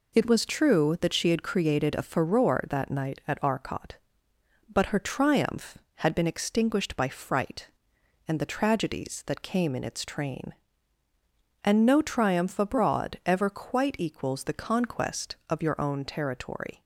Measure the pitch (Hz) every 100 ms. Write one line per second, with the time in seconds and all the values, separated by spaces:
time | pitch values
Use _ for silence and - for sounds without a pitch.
0 | _ 226 214 226 - - 311 180 147 170
1 | 175 - 170 165 - 190 156 147 151 -
2 | - - 160 226 214 131 - 139 - 139
3 | 135 - - 143 143 127 - - - -
4 | _ _ _ _ _ _ _ 208 190 196
5 | - - 285 269 135 - - - _ -
6 | 156 - 165 - - - 226 208 - -
7 | 131 - - 139 - - - _ _ _
8 | _ _ - 156 143 - 214 220 156 -
9 | - - - 147 - 190 165 127 120 -
10 | - - 143 - - - _ _ _ _
11 | _ _ _ _ _ _ 202 208 226 294
12 | 302 - 208 175 180 - 202 262 180 131
13 | - - - 180 202 - - 254 277 -
14 | 165 - 135 135 - 147 - 226 240 -
15 | - - - - - 160 160 - 147 139
16 | 139 - 143 127 - - - -